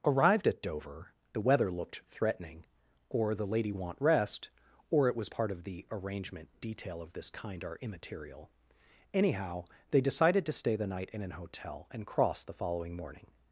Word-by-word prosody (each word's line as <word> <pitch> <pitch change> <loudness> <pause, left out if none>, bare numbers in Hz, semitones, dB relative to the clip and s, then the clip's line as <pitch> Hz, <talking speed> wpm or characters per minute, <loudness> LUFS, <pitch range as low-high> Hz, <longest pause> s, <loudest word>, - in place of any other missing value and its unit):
Arrived 150 +9 +7
at - - +3
Dover, 75 - -7 0.2
the - - -1
weather 130 -5 +6
looked 90 -1 -6
threatening, 80 -1 -2 0.4
or 110 -1 +2
the 105 0 -2
lady 110 +1 +1
want 95 +2 -6
rest, 150 -8 +4 0.4
or 145 -5 +6
it 125 - +3
was 110 -3 -3
part 110 -2 -1
of 85 -3 -7
the 95 -1 -9
arrangement 100 -2 -6
detail 100 -6 -6
of 85 0 -14
this - - -2
kind 95 -5 -9
are - - -7
immaterial 105 -9 -9 0.6
anyhow, 95 - +2 0.3
they 140 - +7
decided 160 +8 +5
to 155 - 0
stay 115 -6 +3
the 105 -1 -2
night 95 -1 -5
in 110 -2 -6
an 95 -2 -6
hotel - - -9
and - - -8
cross - - +2
the - - -10
following 85 0 -4
morning. 90 - -11
105 Hz, 180 wpm, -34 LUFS, 90-125 Hz, 0.6 s, Arrived